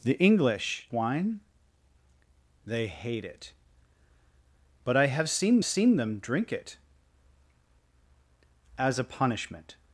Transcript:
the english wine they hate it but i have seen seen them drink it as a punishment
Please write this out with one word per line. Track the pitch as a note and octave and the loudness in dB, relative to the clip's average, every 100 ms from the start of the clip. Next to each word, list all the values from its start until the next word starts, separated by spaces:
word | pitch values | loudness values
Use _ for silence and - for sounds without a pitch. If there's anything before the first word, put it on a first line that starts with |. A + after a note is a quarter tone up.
the | A#2 - | 0 4
english | F#3 G#3+ C3 G2+ - - - | 4 6 4 0 -4 -8 -6
wine | A#2 A2+ C#3+ G3+ G#3+ _ _ _ _ _ _ _ _ _ _ _ _ G#2 | -4 -2 -2 -4 -6 _ _ _ _ _ _ _ _ _ _ _ _ -8
they | A#2 A2+ | -4 -4
hate | D#2+ A#2+ A#2 | -6 -8 -8
it | F#2+ - - _ _ _ _ _ _ _ _ _ _ _ _ _ | -8 -16 -20 _ _ _ _ _ _ _ _ _ _ _ _ _
but | - B2+ | 0 2
i | C#3 | 2
have | C3+ D#3+ | 0 -2
seen | - G3 A#3+ | 0 2 4
seen | - - A#3 | 2 2 4
them | F#3+ A2 G#2 | 4 0 -6
drink | - C#3+ A3+ | -4 -4 -2
it | - - - _ _ _ _ _ _ _ _ _ _ _ _ _ _ _ _ _ _ _ - | -8 -10 -20 _ _ _ _ _ _ _ _ _ _ _ _ _ _ _ _ _ _ _ -2
as | C3 B2 | -2 0
a | |
punishment | B2 - C3 A2+ - E2 - - _ | -6 0 0 0 -8 -14 -18 -20 _